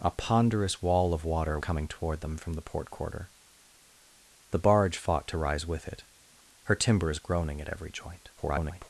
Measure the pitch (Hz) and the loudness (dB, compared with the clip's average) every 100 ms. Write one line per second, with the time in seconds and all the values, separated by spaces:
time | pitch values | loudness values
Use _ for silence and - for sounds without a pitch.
0 | 90 - - 117 117 107 98 - 87 90 | 0 -2 2 4 4 4 0 0 2 4
1 | 90 82 82 80 78 76 - 78 76 - | 4 2 0 0 0 -2 -2 -2 -2 -4
2 | 82 78 78 78 - 80 - - 71 - | -4 -4 -6 -6 -6 -8 -6 -8 -8 -8
3 | 78 - 90 - - _ _ _ - _ | -8 -8 -12 -18 -20 _ _ _ -20 _
4 | - - _ - _ 85 104 104 95 - | -20 -20 _ -20 _ 2 6 6 4 0
5 | - 80 - 80 73 73 82 80 - - | 0 0 0 -2 -2 -2 -4 -6 -6 -14
6 | - _ _ - - _ - 101 - 104 | -18 _ _ -20 -20 _ -2 2 4 4
7 | 82 76 - 87 80 73 76 - - - | 2 -2 -2 0 0 -4 -8 -8 -10 -12
8 | - 85 - - 76 73 78 90 | -14 -16 -20 -8 -2 0 -2 -6